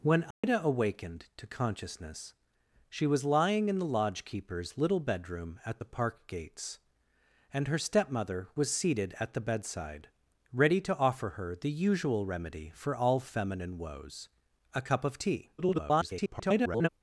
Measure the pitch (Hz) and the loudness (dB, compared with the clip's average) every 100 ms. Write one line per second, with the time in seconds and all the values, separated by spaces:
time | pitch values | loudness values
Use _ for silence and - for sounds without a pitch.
0 | 147 165 165 - - 233 160 127 107 - | 6 4 2 -4 0 2 2 4 2 0
1 | 90 85 - - 107 - 120 98 87 - | -8 -10 -14 -18 -14 -2 0 0 -8 -10
2 | 80 78 - _ _ _ _ _ _ - | -12 -12 -16 _ _ _ _ _ _ -2
3 | 151 143 139 147 175 214 208 190 170 113 | 2 4 4 4 6 4 2 0 2 2
4 | 107 92 - 101 - 87 87 - 165 190 | 2 0 -6 -8 -4 -6 -6 0 2 2
5 | 139 92 87 87 85 85 110 - - - | 2 -2 -4 -6 -6 -8 -8 -8 -8 -2
6 | 117 - - 90 78 - - - _ _ | -2 -2 -10 -10 -10 -12 -12 -12 _ _
7 | _ _ _ _ _ 139 139 156 - 214 | _ _ _ _ _ -4 -2 -2 2 2
8 | 180 123 101 92 92 - 135 - 180 123 | 2 -2 -2 -4 -4 -2 0 0 0 0
9 | 98 - 113 - 110 110 - 92 76 73 | -2 -4 -4 -4 -2 -4 -4 -8 -8 -10
10 | - _ _ _ _ 120 151 185 190 185 | -16 _ _ _ _ 4 6 6 0 2
11 | 135 123 107 - 90 90 147 151 196 190 | 2 2 -6 -6 -6 -4 -4 0 2 2
12 | 151 110 95 87 82 78 78 - 143 120 | 2 0 0 -2 -4 -8 -12 -6 -4 2
13 | 123 131 127 113 98 95 90 87 82 69 | 4 4 0 -4 -2 -2 -6 -6 -8 -10
14 | 71 - - _ _ _ _ 131 127 131 | -12 -14 -18 _ _ _ _ -8 -2 0
15 | 143 - 208 123 - - 180 170 151 151 | 0 -2 -2 -2 -6 -2 0 0 2 2
16 | 170 90 196 - 190 208 240 160 165 _ | 2 -4 -4 -2 0 2 2 2 0 _